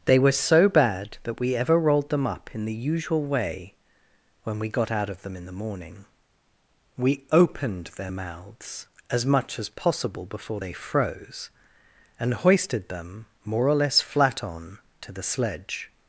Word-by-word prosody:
They 130 - +7
were 135 +1 +6
so 160 +6 +6
bad 115 - +2
that 115 -1 -6
we 125 0 0
ever 130 +7 +4
rolled 145 -3 +2
them 145 -2 0
up 120 - -6
in 110 -1 -6
the 110 0 -4
usual 155 +5 -2
way 105 -9 -3 0.7
when 110 -1 -5
we 110 0 -4
got 115 0 -1
out 105 -2 -2
of 95 -1 -10
them 95 -1 -9
in 90 -1 -12
the 90 - -13
morning: 100 -1 -9 0.9
we 135 +2 0
opened 135 - +3
their 95 -1 -7
mouths 95 +3 -10 0.2
as 120 +1 0
much 135 -2 +1
as - - -5
possible - - -2
before 105 -3 -8
they 95 -3 -8
froze, - - -3 0.7
and 120 +1 0
hoisted 140 - +3
them 90 +5 -11 0.2
more 110 +4 0
or 150 - +4
less 145 0 +5
flat 140 -4 +2
on 85 -4 -10 0.2
to - - -13
the - - -10
sledge. - - -3
115 Hz, 170 wpm, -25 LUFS, 100-140 Hz, 0.9 s, They